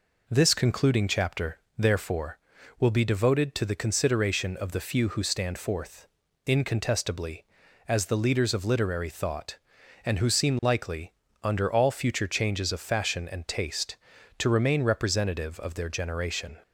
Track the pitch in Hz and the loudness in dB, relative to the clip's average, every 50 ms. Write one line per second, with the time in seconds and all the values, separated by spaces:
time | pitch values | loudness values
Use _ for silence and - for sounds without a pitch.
0 | _ _ _ _ _ _ 113 131 160 - - - - 123 - - - 139 127 110 | _ _ _ _ _ _ 2 4 4 4 4 4 2 2 2 4 2 4 4 4
1 | 101 95 - - 92 85 - - 87 80 - _ _ _ _ - 110 110 104 95 | 2 2 2 0 0 0 -2 -4 -6 -6 -6 _ _ _ _ 2 4 4 4 4
2 | - - 95 82 76 73 - _ _ _ _ - - - - _ 127 120 110 120 | 0 -2 -4 -4 -4 -8 -12 _ _ _ _ -20 -20 -20 -2 _ 2 2 4 2
3 | 117 110 107 92 110 127 139 143 147 139 _ - 117 101 104 - - 113 104 - | 2 2 2 4 4 4 4 4 2 -2 _ -4 -2 -2 -2 -2 -2 -2 0 2
4 | - 135 127 110 107 101 95 - - 92 92 - 101 92 - 92 - - - 127 | 2 2 2 2 2 2 0 0 -2 -4 -4 -4 -6 -4 -4 -6 -6 0 0 2
5 | 117 107 - 110 98 - - - 95 90 87 - - - 104 85 78 - - - | 2 2 0 -2 -2 -2 -2 -2 -2 -4 -4 -6 -4 -4 -4 -4 -6 -10 -16 -20
6 | - _ _ _ _ _ _ _ _ - 131 139 131 - 117 107 - - 117 - | -20 _ _ _ _ _ _ _ _ 0 0 2 2 0 -2 -2 0 0 -2 -2
7 | - - 87 87 85 82 78 - _ _ _ _ _ - _ _ _ - 113 110 | -2 -4 -4 -4 -6 -8 -8 -12 _ _ _ _ _ -20 _ _ _ -2 0 0
8 | 95 - 117 107 110 127 131 127 123 110 - 101 90 107 123 120 110 92 90 85 | 0 0 0 2 2 2 2 2 2 0 0 -2 0 0 2 2 2 0 0 -4
9 | 87 82 - - - 85 73 76 - - - _ _ _ _ - - - - - | -4 -6 -6 -4 -4 -4 -4 -6 -10 -12 -18 _ _ _ _ -20 -20 -20 -20 -8
10 | - - 107 85 113 120 - - - 147 135 120 - 123 123 113 - - 82 80 | -4 -2 0 2 2 2 2 2 2 2 0 2 2 2 0 0 -2 -6 -8 -8
11 | 85 - _ _ _ _ _ _ - 107 107 98 98 95 - 113 123 139 - - | -8 -14 _ _ _ _ _ _ -2 -2 0 2 0 2 4 4 4 4 2 0
12 | - 123 - - 107 92 - - 113 107 101 98 95 90 95 87 - - 113 110 | -2 -2 0 0 -4 -2 -2 -2 0 0 0 -2 -2 -2 -4 -6 -4 -2 -2 -2
13 | 98 - - 90 87 90 95 90 85 - - - 92 78 - - - - - _ | 0 -2 -4 -4 -6 -8 -8 -8 -8 -6 -4 -4 -4 -4 -4 -6 -6 -8 -8 _
14 | _ - - - - - _ _ - 127 117 113 117 135 147 147 131 117 107 - | _ -20 -20 -20 -20 -20 _ _ 0 2 2 4 4 2 2 2 2 2 2 2
15 | - 101 90 107 104 98 87 82 80 80 80 - - 90 82 90 85 82 82 - | 0 0 0 0 0 0 -2 -2 -4 -6 -8 -8 -8 -8 -6 -4 -6 -4 -4 -4
16 | 90 82 85 85 90 87 - - - 82 78 - _ _ | -4 -4 -4 -4 -4 -4 -4 -6 -8 -10 -16 -18 _ _